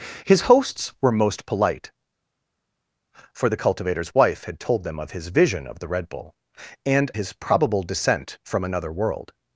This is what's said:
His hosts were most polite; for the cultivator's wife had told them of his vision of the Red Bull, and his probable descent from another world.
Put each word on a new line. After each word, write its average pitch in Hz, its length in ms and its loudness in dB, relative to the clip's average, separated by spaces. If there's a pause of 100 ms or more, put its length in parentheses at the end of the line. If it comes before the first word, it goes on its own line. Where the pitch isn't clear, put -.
(240)
His 190 240 6
hosts - 500 4
were 127 120 4
most 107 340 0
polite; 95 460 -2 (1400)
for 117 160 0
the 107 60 0
cultivator's 87 580 -2
wife 113 300 4
had 82 140 -10
told 113 240 -2
them 80 160 -6
of 76 120 -10
his 87 180 -10
vision 98 380 2
of 55 120 -14
the 80 100 -10
Red 90 200 -4
Bull, 67 260 -12 (520)
and 139 260 2
his 104 220 -6
probable 104 500 0
descent 87 600 -2
from 95 200 -2
another 87 280 -4
world. 95 400 -4 (240)